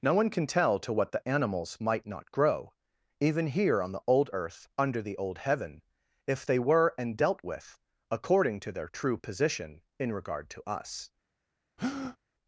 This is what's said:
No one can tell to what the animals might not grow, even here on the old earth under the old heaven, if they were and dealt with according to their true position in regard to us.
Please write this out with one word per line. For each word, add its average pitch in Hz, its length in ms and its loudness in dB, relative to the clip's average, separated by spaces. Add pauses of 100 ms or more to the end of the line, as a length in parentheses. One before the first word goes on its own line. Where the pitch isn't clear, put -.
No 143 120 4
one 220 160 2
can 160 160 0
tell 131 320 2
to - 120 -6
what 107 200 2
the - 160 -4
animals 110 520 -2
might 110 280 -2
not 101 240 -12
grow, 135 420 0 (460)
even 156 260 2
here 143 380 2
on 92 80 -4
the 95 160 -6
old 131 260 6
earth 87 420 -6
under 135 260 0
the 101 160 -6
old 92 200 -4
heaven, 101 460 -2 (420)
if 135 180 -2
they 127 140 2
were 160 400 4
and 120 180 -4
dealt 151 280 0
with - 340 -10 (320)
according 127 520 2
to 107 100 -8
their 87 160 -6
true 127 300 -2
position 90 640 -4 (180)
in 123 120 -2
regard 85 380 -6
to - 160 -16
us. - 460 -8 (1400)